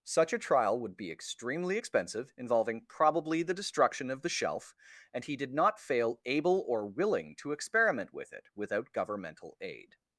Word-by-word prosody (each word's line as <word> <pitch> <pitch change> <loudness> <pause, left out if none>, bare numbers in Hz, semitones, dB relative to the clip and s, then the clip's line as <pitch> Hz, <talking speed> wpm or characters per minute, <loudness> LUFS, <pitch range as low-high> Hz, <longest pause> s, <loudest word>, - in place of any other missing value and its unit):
Such 160 +3 +3
a 235 - +1
trial 220 - +3
would 110 -6 -8
be - - -8
extremely 175 - -3
expensive, 140 - -2
involving 115 -1 0
probably 160 +2 +2
the 185 +1 -1
destruction 180 -8 +1
of 130 0 -5
the 175 - -2
shelf, - - -2 0.4
and 125 - -6
he 145 - -4
did 140 -1 -6
not 210 +8 +4
fail 115 0 0
able 170 +8 +3
or 110 -4 0
willing 80 -6 -1
to 145 - -7
experiment 225 - +2
with 460 +4 -11
it - - -15
without - - -4
governmental 455 - -6
aid. 440 -7 -12
155 Hz, 170 wpm, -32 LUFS, 120-195 Hz, 0.4 s, not